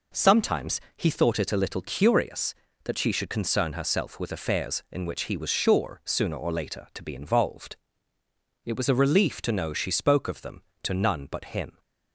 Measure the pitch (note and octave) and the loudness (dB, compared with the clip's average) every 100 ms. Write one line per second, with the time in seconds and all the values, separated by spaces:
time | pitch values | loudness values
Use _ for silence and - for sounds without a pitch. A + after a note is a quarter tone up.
0 | _ - G3 A3 - D2+ C#2+ - - _ | _ 4 6 6 4 -2 -2 -6 -10 _
1 | E3 - B2+ A2 G2 G2+ F#2+ - - - | 0 4 4 4 0 0 0 -2 -6 2
2 | G#3 G#3 - - - - _ _ - - | 4 4 0 -4 -6 -8 _ _ -6 -2
3 | A#2+ - F#2+ A2 F#2 G#2 E2 D2 D#2 - | -2 -2 -2 -2 0 0 0 -2 -2 -2
4 | B1 - F2+ E2 - F#2+ C2 - _ F2+ | -4 -6 -6 -4 -2 -2 -2 -6 _ -6
5 | F2 - - F2+ D2+ - - F#3 D2+ - | -4 -4 -4 -4 -2 0 4 2 2 -12
6 | - - G2 D2 E2 E2 D2+ - - - | -6 -2 0 -2 -2 -4 -4 -10 -12 -12
7 | D#2+ C2+ - A#2+ F2 - - - _ _ | -10 -10 0 0 0 -4 -18 -20 _ _
8 | _ _ _ _ _ _ - A2+ B2+ B2+ | _ _ _ _ _ _ -6 -2 2 4
9 | C#3 E3+ F#3 - - G#2 D#2+ D2+ - - | 6 6 4 0 -2 0 -2 -4 -4 0
10 | - C#3+ - E2+ - G1+ _ _ - F#2 | 2 2 0 -6 -10 -12 _ _ -2 2
11 | G#2 E2 C#2 D2+ - G#2 C2+ _ _ _ | 2 0 -4 -8 -6 -6 -6 _ _ _
12 | _ | _